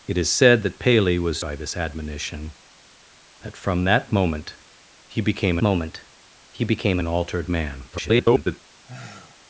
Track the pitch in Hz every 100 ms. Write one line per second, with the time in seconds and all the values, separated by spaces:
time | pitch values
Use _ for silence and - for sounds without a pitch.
0 | - 90 85 - 127 120 98 - 127 117
1 | 92 87 85 78 78 73 76 90 82 76
2 | 76 73 - 76 78 - - - - -
3 | - - - - 107 - - 90 92 113
4 | - 104 90 78 78 - - - _ -
5 | - - 107 101 95 85 104 92 80 -
6 | - - - - - - 113 110 110 90
7 | 82 85 85 87 82 85 76 69 - -
8 | - 117 117 127 90 - - - - 123
9 | 117 101 - -